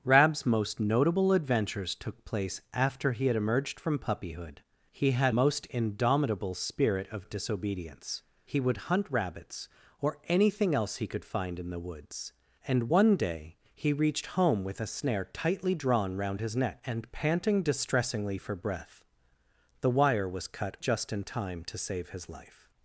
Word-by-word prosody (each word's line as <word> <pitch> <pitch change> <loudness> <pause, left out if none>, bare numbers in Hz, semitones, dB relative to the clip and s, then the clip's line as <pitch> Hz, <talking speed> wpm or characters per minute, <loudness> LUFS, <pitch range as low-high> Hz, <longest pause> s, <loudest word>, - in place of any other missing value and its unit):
Rab's 140 +3 +7
most 110 -2 +1
notable 150 - +4
adventures 110 - +1
took - - -10
place 95 -3 -3
after 135 +1 +1
he 130 +2 0
had 120 - +3
emerged 115 +6 0
from 150 -3 -1
puppyhood. 85 -7 -6 0.3
He 135 -1 +1
had 130 -1 +3
most 145 +4 +3
indomitable 115 -3 +1
spirit 95 0 0
of 105 -1 -8
disobedience; 100 - -5 0.2
he 145 - -1
would 125 +1 -1
hunt 195 +2 +3
rabbits 115 -9 -4 0.3
or 145 +1 -1
anything 195 -1 +4
else 105 -6 0
he - - -3
could - - -6
find 90 -1 -4
in 90 0 -7
the 85 - -6
woods, 85 -4 -9 0.3
and 125 -2 +1
one 200 +5 +7
day 80 - -4 0.2
he 150 -1 +1
reached 150 +4 0
home 135 - +4
with 95 +3 -7
a 110 - -2
snare 105 -9 -2
tightly 185 +2 0
drawn 120 - +1
round 100 +1 -3
his 115 +1 -3
neck, 130 -2 -1
and 115 -2 -5
panting 175 +6 +2
distressingly 120 - 0
for 105 - -6
breath; 95 -3 -7 0.8
the 130 - +4
wire 125 -7 +4
was 90 -1 -5
cut - - -7
just - - -1
in 100 -2 -3
time 90 -3 -6
to - - -8
save 90 -3 -4
his 90 -4 -10
life. - - -17
115 Hz, 165 wpm, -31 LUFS, 95-145 Hz, 0.8 s, Rab's